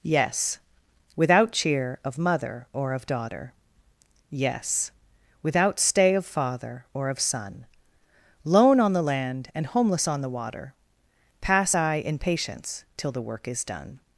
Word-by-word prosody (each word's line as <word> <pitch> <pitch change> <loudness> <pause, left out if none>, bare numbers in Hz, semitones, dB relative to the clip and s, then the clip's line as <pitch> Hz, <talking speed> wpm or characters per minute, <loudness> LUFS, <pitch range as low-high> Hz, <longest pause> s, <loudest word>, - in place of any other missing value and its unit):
Yes, - - +1 0.6
without 180 +7 +6
cheer 135 - -1
of 135 +1 -7
mother 160 -8 -2
or 135 -1 -3
of 130 - -6
daughter, 120 -5 -7 0.8
Yes, - - -1 0.5
without 175 +5 +2
stay 190 -1 +6
of 195 -2 -1
father 125 -6 -6
or 135 0 -4
of 135 0 -6
son, 105 -11 -2 0.8
Lone 225 - +7
on 210 -4 +4
the 175 -2 +1
land 130 -3 -3
and 160 -2 -5
homeless 190 - +1
on 145 -2 -2
the 130 - -5
water, 120 +2 -10 0.7
Pass 190 0 +3
I 155 -3 +1
in 150 0 -4
patience 170 +1 -4
till 145 - -4
the 125 -2 -7
work 110 +2 -10
is 125 -1 -3
done. - - -12
145 Hz, 145 wpm, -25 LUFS, 130-180 Hz, 0.8 s, Lone